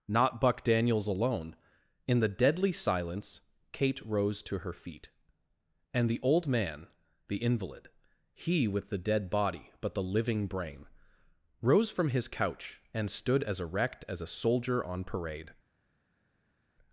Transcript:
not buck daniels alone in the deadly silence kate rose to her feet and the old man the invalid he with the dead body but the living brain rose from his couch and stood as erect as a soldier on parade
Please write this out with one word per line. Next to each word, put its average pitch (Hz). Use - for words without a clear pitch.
not 117
buck 127
daniels 113
alone 95
in 123
the 110
deadly 156
silence 90
kate 135
rose 104
to 95
her 87
feet -
and 120
the 117
old 151
man 87
the 101
invalid 101
he 160
with 98
the 101
dead 104
body 98
but -
the 98
living 107
brain 78
rose 180
from 165
his 123
couch -
and 107
stood 131
as 98
erect 95
as 87
a 80
soldier 123
on 92
parade 80